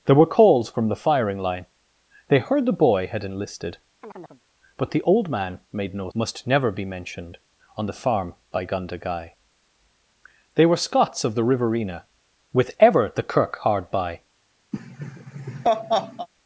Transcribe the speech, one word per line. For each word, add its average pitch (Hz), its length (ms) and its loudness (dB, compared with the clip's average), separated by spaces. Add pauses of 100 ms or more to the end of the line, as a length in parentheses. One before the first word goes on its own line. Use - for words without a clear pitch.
There 139 100 6
were 156 100 8
calls 160 440 4
from 113 180 -2
the 104 80 -2
firing 120 420 0
line; 90 300 -6 (640)
They 143 100 4
heard 269 260 0
the 240 60 2
boy 110 340 2
had 101 180 -8
enlisted, 98 540 -8 (1000)
but - 160 -6
the 156 120 0
old 196 260 2
man 95 320 -4 (100)
made 101 220 -6
no 95 200 -6
must - 320 -6
never 127 260 2
be 98 140 -6
mentioned 90 540 -12 (360)
on 107 120 -6
the 98 60 -6
farm 98 420 -2 (160)
by 92 160 -4
Gundagai 87 640 -6 (1200)
They 160 140 6
were 170 100 4
Scots - 480 0
of 117 80 -2
the 113 100 0
Riverina 113 600 -2 (480)
with 123 260 0
ever 156 360 6
the - 80 -2
kirk - 400 0
hard 98 260 0
by. 87 320 -4 (2250)